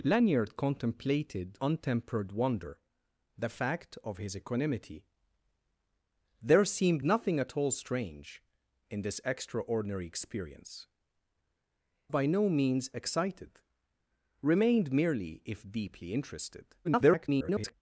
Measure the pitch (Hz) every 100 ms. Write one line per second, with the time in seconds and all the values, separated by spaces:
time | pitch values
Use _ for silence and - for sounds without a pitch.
0 | 135 220 226 135 104 - 139 143 117 -
1 | 135 143 151 95 90 - 135 160 - 120
2 | - 113 95 104 131 107 73 - _ _
3 | _ _ _ - 113 - 127 135 - -
4 | 110 101 101 92 - 120 151 120 - 78
5 | _ _ _ _ _ _ _ _ _ _
6 | _ _ _ _ 113 170 202 - 180 160
7 | 135 226 - 156 127 147 143 - - 127
8 | 98 73 71 - _ _ _ _ _ 104
9 | 101 - 127 131 - 120 - 113 104 98
10 | 85 - - 107 82 64 - - - _
11 | _ _ _ _ _ _ _ _ _ _
12 | _ 143 139 190 208 151 135 131 127 120
13 | - 165 190 - - _ _ _ _ _
14 | _ _ _ _ 139 175 233 233 151 135
15 | 170 131 85 - - 104 98 113 98 -
16 | 85 117 - 80 - - - _ 165 233
17 | 143 165 - 139 - 202 - _